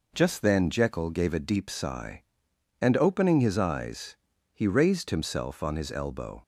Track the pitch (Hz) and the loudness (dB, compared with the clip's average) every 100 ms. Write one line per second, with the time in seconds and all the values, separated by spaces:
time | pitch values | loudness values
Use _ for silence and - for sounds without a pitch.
0 | _ - 175 - 104 98 87 113 117 - | _ 0 0 2 2 4 2 2 0 0
1 | 82 82 87 80 71 101 - - 78 62 | -4 0 0 0 -2 -2 -2 -8 -6 -6
2 | 55 - _ _ _ _ _ _ 123 120 | -12 -14 _ _ _ _ _ _ 2 4
3 | 170 190 190 156 117 95 92 69 58 57 | 2 4 4 6 4 2 0 -2 -6 -10
4 | - - _ _ _ _ 104 104 170 185 | -16 -18 _ _ _ _ 0 4 2 0
5 | - 82 73 71 64 - 78 78 71 - | -2 -4 -2 -4 -6 -6 -4 -4 -6 -6
6 | 71 67 55 53 | -6 -8 -12 -12